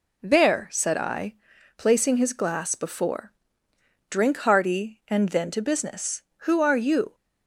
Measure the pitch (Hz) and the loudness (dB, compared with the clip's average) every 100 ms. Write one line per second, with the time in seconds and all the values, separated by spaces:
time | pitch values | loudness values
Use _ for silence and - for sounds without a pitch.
0 | _ _ 190 311 285 - - - - - | _ _ 2 4 6 2 -4 -4 -2 -2
1 | - - 202 _ _ _ _ - 220 233 | -2 -6 -8 _ _ _ _ -4 2 4
2 | 277 247 247 - 185 165 175 - 160 - | 4 0 0 -2 -4 -4 -6 -6 -8 -4
3 | 170 - - _ _ _ _ _ _ _ | -4 -4 -10 _ _ _ _ _ _ _
4 | _ 196 233 285 240 196 185 180 214 - | _ 0 0 2 4 4 4 -2 -6 -12
5 | _ 208 202 170 170 220 214 302 190 - | _ 0 2 0 -2 -4 -2 -4 -4 -8
6 | - - _ _ - 330 302 262 240 302 | -8 -10 _ _ -2 0 2 0 0 0
7 | - _ _ _ | -2 _ _ _